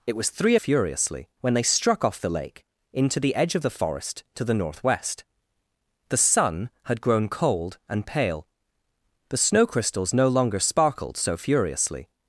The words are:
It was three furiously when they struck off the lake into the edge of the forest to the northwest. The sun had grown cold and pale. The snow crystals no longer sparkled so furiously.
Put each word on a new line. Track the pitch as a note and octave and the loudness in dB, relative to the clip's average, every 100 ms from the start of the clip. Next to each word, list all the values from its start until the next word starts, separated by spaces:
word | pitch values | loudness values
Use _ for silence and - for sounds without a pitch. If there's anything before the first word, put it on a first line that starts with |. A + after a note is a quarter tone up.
| - | -4
It | |
was | A2+ G#2 | -4 -4
three | - G#3+ A#3 | 0 2 2
furiously | - C#3+ F2+ C2+ - C#2 - _ | 2 2 0 -2 -4 -6 -12 _
when | B2+ | 0
they | A#2+ | 2
struck | A#2 - A#3 G#3+ | 2 2 2 2
off | A2+ - | 0 -2
the | F#2 | -4
lake | E2 C#2 - _ _ _ | -4 -6 -14 _ _ _
into | C3 C3+ - | -2 0 0
the | C#3 | 0
edge | - E3 F3+ | 0 0 0
of | |
the | D3 | -2
forest | - E2 C#2+ - - _ | -2 -4 -4 -8 -12 _
to | - | -6
the | A#2 | 0
northwest. | A2+ E2 D2+ B2+ A#2 - - - _ _ _ _ _ _ _ _ | 0 0 -2 -2 -2 -4 -10 -14 _ _ _ _ _ _ _ _
The | - | 0
sun | - - C3+ D#2+ A2+ _ | 4 4 2 0 -8 _
had | - A#2 | -4 -2
grown | B2 A2 G#2+ | 2 2 2
cold | - D#3 F#2 F2 - - | 0 0 0 -4 -10 -6
and | G#2+ - | -4 -2
pale. | D3+ A2 D#2 - _ _ _ _ _ _ _ _ | -2 0 -2 -10 _ _ _ _ _ _ _ _
The | C3 | 0
snow | - G#3+ A#3 | 2 4 4
crystals | A#2+ G#2 G2 F#2 | 2 -2 -2 0
no | A#2+ C3 | 2 4
longer | B2+ B2 G2 | 4 2 0
sparkled | - - D#3 - C2+ - | 0 2 2 0 -10 -4
so | - E2+ | -4 -2
furiously. | - C#3+ F2+ C#2 - C2+ - _ | 0 0 0 -2 -4 -6 -12 _